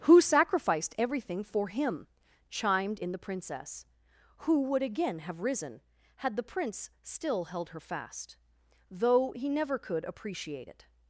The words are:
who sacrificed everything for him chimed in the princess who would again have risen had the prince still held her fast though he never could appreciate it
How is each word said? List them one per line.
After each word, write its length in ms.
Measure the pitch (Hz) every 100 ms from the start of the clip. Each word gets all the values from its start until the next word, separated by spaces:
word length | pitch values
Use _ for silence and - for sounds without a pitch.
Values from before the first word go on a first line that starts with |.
who 140 | - 349
sacrificed 760 | - 294 339 339 - 160 - -
everything 460 | 240 277 - 180
for 240 | 208 214 202
him 400 | 208 294 151 - _ _ _ _
chimed 500 | - 214 190 196 214
in 140 | 180
the 80 | 180
princess 680 | - 190 - 135 147 - - _ _ _ _ _
who 240 | - 311
would 200 | 269 269
again 380 | 262 208 330 165
have 200 | 156 165
risen 420 | 214 262 147 113 _ _ _ -
had 180 | 269 214
the 80 |
prince 460 | - 381 269 - - _
still 440 | - - 320 208 156
held 240 | 175 170
her 100 | 160
fast 580 | - 165 117 - - - _ _ _ _ _
though 420 | 180 233 247 262
he 160 | 254 285
never 280 | 285 294 269
could 260 | - 165
appreciate 680 | 165 - 214 180 - 139 120
it 180 | - - _